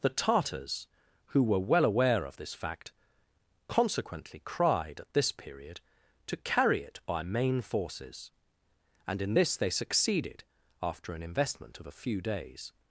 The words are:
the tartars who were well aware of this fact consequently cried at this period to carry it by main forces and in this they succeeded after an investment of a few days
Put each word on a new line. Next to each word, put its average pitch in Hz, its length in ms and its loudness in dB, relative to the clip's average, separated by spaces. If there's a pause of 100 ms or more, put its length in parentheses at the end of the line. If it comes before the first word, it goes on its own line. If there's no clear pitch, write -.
the 135 80 4
tartars - 760 0 (400)
who 139 160 6
were 104 160 6
well 139 260 4
aware 113 400 4
of 67 120 -10
this - 160 -10
fact - 380 -8 (760)
consequently - 760 -2
cried 87 560 0
at - 140 -16
this - 180 2
period 69 480 -14 (460)
to - 120 -6
carry 190 440 2
it - 240 -14
by 82 160 -2
main 120 400 0
forces 80 680 -6 (760)
and 98 160 -2
in 101 140 0
this 170 240 2
they 98 120 0
succeeded - 760 -2 (380)
after 85 320 -6
an 82 100 -6
investment 87 560 -4
of 78 80 -12
a 73 40 -12
few 104 300 -4
days 85 520 -8 (180)